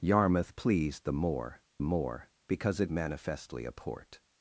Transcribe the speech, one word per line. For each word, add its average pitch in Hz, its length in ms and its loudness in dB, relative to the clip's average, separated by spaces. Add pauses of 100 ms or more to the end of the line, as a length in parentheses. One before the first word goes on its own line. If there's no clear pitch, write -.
Yarmouth 92 520 4
pleased 80 500 0
the 69 80 0
more 71 480 -2 (200)
more 71 480 -2 (180)
because 95 320 -2
it 87 120 0
manifestly 76 760 -6
a 60 60 -8
port. - 500 -12 (180)